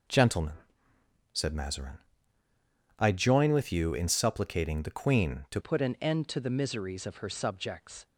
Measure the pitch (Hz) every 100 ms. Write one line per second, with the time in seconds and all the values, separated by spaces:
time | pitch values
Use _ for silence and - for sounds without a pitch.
0 | _ - 120 87 78 76 _ _ _ _
1 | _ _ _ - 78 73 71 69 67 -
2 | _ _ _ _ _ _ _ _ _ _
3 | 107 95 123 135 151 147 - 85 82 65
4 | 85 - 113 - 101 87 80 78 76 -
5 | 139 127 80 65 69 101 - 151 131 120
6 | 156 160 147 147 123 127 139 117 92 95
7 | 104 - 101 - 120 95 113 87 - -
8 | -